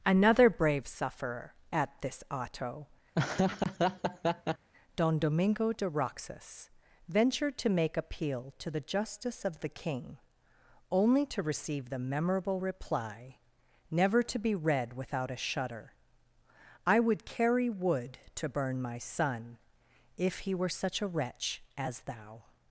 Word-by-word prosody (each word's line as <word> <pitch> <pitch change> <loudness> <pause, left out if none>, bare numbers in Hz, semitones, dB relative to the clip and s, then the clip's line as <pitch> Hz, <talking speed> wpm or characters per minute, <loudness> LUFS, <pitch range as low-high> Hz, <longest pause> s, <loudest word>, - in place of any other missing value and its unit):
Another 220 +6 +9
brave 150 - +2
sufferer - - -5 0.2
at - - -1
this - - -6
Auto, 140 +4 -6 2.1
Don 160 -3 +3
Domingo 200 +9 +3
de 200 -3 -2
Roxas, 150 -6 -5 0.4
ventured 255 - +3
to 230 - +1
make 165 -3 +2
appeal 140 -5 -4
to - - -6
the 155 -3 -4
justice 210 - -3
of 160 -6 -5
the 155 - -3
King, 145 -6 -7 0.7
only 235 +10 +6
to 225 -7 -4
receive 150 -5 -3
the 135 -1 -5
memorable 180 +9 0
reply, 130 - -5 0.5
never 195 +8 +5
to 245 +1 -3
be 215 -1 +1
read 140 -8 +1
without 130 0 -4
a 130 - -5
shudder, 120 -4 -4 0.9
"I 205 +6 +7
would 230 -2 +3
carry 240 +1 +3
wood 170 - -1 0.2
to 155 - -3
burn 130 -1 -2
my 120 -1 -5
son, 120 -4 -3 0.6
if 185 0 0
he 195 -1 -2
were 185 0 0
such 185 +2 -1
a 205 - -1
wretch 155 -9 -3 0.2
as 125 - -4
thou!" 110 -3 -12
165 Hz, 130 wpm, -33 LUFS, 130-200 Hz, 2.1 s, Another